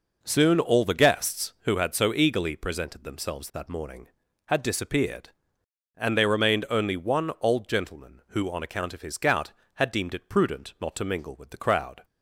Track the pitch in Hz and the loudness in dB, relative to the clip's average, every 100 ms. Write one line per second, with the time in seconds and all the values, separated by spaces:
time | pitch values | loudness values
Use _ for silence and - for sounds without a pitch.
0 | _ _ - 139 156 170 - 120 101 85 | _ _ -4 4 4 4 6 4 4 4
1 | 139 - - - - _ - 92 87 - | 4 4 -4 -6 -10 _ -2 0 0 2
2 | 107 - 156 107 82 76 95 85 78 - | 0 4 2 2 -2 -4 -6 -4 -6 -8
3 | - 67 - 73 - - 71 85 71 65 | -14 -8 -8 -8 -10 -12 -8 -8 -8 -12
4 | 60 _ _ _ - 151 123 - - 143 | -20 _ _ _ -4 -2 0 -4 -2 0
5 | 98 64 - _ _ _ _ _ _ _ | 0 -4 -16 _ _ _ _ _ _ _
6 | 113 110 107 107 110 107 104 117 104 92 | 0 2 4 4 4 2 0 0 0 -2
7 | 92 143 160 - 117 120 107 110 90 80 | -2 -2 -2 -2 0 0 0 -2 -2 -12
8 | 67 65 _ 104 95 87 - 98 90 90 | -20 -20 _ -4 -2 -4 -6 -6 -6 -8
9 | - - 147 101 - _ _ - 131 110 | -12 -2 0 0 -2 _ _ -2 0 0
10 | 90 92 _ - 151 69 69 _ 82 - | -2 -6 _ 2 2 0 -10 _ -8 -4
11 | 98 90 76 65 71 - - 92 64 - | -4 -4 -4 -16 -16 -4 2 2 0 -16
12 | _ _ | _ _